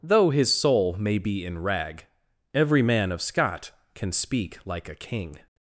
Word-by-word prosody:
Though 200 0 +5
his 140 -4 +4
soul 90 -1 +3
may 105 +2 -1
be 100 -1 -4
in 85 -1 -8
rag, 95 +2 -4 0.5
every 150 -1 +4
man 115 -5 +2
of 85 - -6
Scott - - -1 0.2
can 95 - -6
speak 100 +2 -2
like - - -8
a - - -11
king. 85 -11 -9
105 Hz, 170 wpm, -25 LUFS, 90-135 Hz, 0.5 s, Though